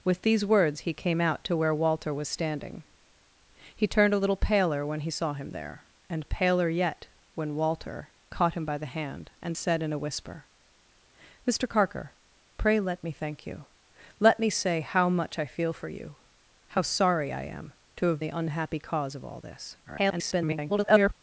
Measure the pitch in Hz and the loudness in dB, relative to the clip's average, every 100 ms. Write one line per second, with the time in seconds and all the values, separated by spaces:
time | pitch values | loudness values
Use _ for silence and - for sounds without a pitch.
0 | 185 180 220 220 196 214 160 151 - 160 | 2 2 4 2 4 4 4 0 -6 -2
1 | 180 165 170 151 - 165 160 156 160 160 | 0 2 2 0 -2 0 2 2 2 0
2 | 160 143 151 - 160 147 - - - _ | -2 -4 -6 -4 -2 -2 -6 -12 -16 _
3 | _ _ _ _ _ - - - 208 - | _ _ _ _ _ -20 -20 -2 2 4
4 | 208 202 196 196 - 208 180 143 147 151 | 4 4 2 2 4 4 4 0 -2 -4
5 | 156 - 156 139 139 82 73 - - _ | -4 -2 -4 -4 -8 -8 -10 -12 -20 _
6 | _ 165 - - 180 180 170 165 175 - | _ -6 -4 0 2 2 2 0 -2 -2
7 | - _ _ - 151 147 156 160 - - | -18 _ _ -6 -4 0 0 -2 -6 -10
8 | 147 _ _ - 175 170 151 147 147 151 | -12 _ _ 0 0 0 -4 -4 -6 -6
9 | 143 147 151 _ 170 165 - 165 156 151 | -6 -8 -14 _ -8 -4 -2 0 0 -4
10 | 147 - - 160 - _ _ _ _ _ | -4 -8 -10 -16 -18 _ _ _ _ _
11 | _ _ - - - 233 - 220 190 - | _ _ -20 -6 -4 -2 0 2 2 -2
12 | 147 _ _ _ _ - 214 220 185 175 | -12 _ _ _ _ 0 2 2 0 -4
13 | 165 - 151 151 - - 143 _ _ - | -6 -6 -6 -8 -10 -12 -14 _ _ -20
14 | - - 220 - 220 - 190 165 147 185 | -20 4 4 6 0 0 0 -2 0 2
15 | 180 180 - - 147 - 165 165 160 - | 4 2 0 -4 -6 -2 -4 -4 -10 -10
16 | - 143 _ _ _ _ _ - - - | -12 -16 _ _ _ _ _ -2 0 2
17 | 185 170 139 131 139 143 151 - _ - | 4 4 -2 -6 -8 -10 -12 -16 _ 0
18 | 175 151 156 160 160 156 156 156 - 156 | 0 2 -2 -2 -2 -2 -4 -6 -4 -4
19 | 139 139 127 - - - - - - - | -4 -8 -12 -12 -14 -14 -16 -18 -14 0
20 | 196 175 - 180 160 151 147 202 208 214 | 0 0 -2 0 0 -2 0 0 6 6
21 | 202 - | 6 2